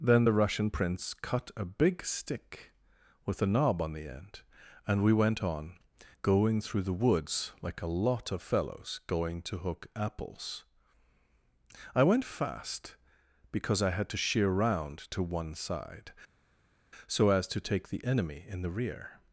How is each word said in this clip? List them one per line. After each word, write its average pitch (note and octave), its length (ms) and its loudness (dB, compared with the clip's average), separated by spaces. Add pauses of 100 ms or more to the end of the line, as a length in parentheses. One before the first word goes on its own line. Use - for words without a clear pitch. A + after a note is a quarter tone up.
Then A#2+ 220 8
the A#2 80 6
Russian G#2+ 400 2
Prince F2+ 420 -2
cut - 440 -4
a G2+ 80 -4
big D#3+ 400 0
stick - 680 -10 (540)
with G2+ 160 0
a G2 40 4
knob G#2 360 2
on D#2 120 -2
the D#2 140 -8
end, D2+ 340 -14 (440)
and G2+ 160 2
we G#2+ 100 6
went G#2+ 300 4
on, E2 340 -4 (460)
going G#2+ 380 4
through G#2 220 -2
the F#2+ 100 -2
woods F2+ 580 2 (120)
like - 200 -8
a E2+ 100 -4
lot A2 380 0
of F#2 100 -4
fellows - 680 -4
going E2+ 340 -2
to - 160 -8
hook E2+ 380 -6
apples. - 680 -8 (1300)
I C3 80 6
went A#3+ 200 4
fast, - 720 -8 (560)
because G#2 320 0
I F#2+ 80 4
had F#2+ 200 -2
to G2+ 60 -6
sheer G2+ 340 2
round F#2 480 0 (140)
to F#2+ 100 -2
one E2 320 -4
side, - 580 -8 (920)
so - 220 4
as F#2+ 200 4
to - 120 -4
take - 300 -2
the - 120 -6
enemy F#2 460 -2
in F2 140 -6
the F2+ 80 -2
rear. F2 500 -6 (120)